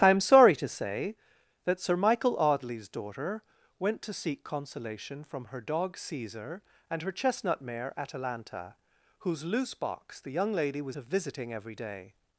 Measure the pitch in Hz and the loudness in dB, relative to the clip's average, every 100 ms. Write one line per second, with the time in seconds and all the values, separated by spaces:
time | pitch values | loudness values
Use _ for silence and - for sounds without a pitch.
0 | 190 190 - 269 240 143 127 - 101 104 | 8 6 10 12 12 8 -4 -4 -4 -2
1 | 175 220 _ _ _ _ - 185 - 175 | -4 -8 _ _ _ _ -4 -2 0 2
2 | 202 233 254 - 151 143 123 117 101 120 | 4 4 0 2 2 2 -2 -8 -8 -10
3 | 104 101 156 214 _ _ _ _ 196 220 | -8 -8 -8 -8 _ _ _ _ -2 -2
4 | - 196 175 - - 147 143 131 117 107 | -8 -6 -4 -6 -6 -8 -6 -8 -8 -8
5 | - 143 151 139 110 127 110 156 185 175 | -10 -12 -10 -10 -8 -10 -4 -2 -2 -6
6 | - 143 110 110 113 190 _ _ _ 165 | -8 -8 -6 -8 -10 -12 _ _ _ -6
7 | 170 - 262 - 196 160 127 117 127 - | -6 0 -2 0 -2 -2 -4 -6 -6 -6
8 | 143 139 127 117 110 98 90 - _ _ | -8 -6 -6 -6 -8 -12 -12 -18 _ _
9 | _ _ 190 156 160 226 254 - 123 92 | _ _ -4 -4 -2 -2 -2 -4 -6 -6
10 | - - 139 139 208 196 147 143 139 135 | -10 -16 -6 -2 -2 0 -2 -2 -6 -8
11 | 120 190 156 139 120 113 107 107 113 101 | -4 -4 -2 -6 -6 -6 -8 -8 -8 -8
12 | 92 _ _ | -12 _ _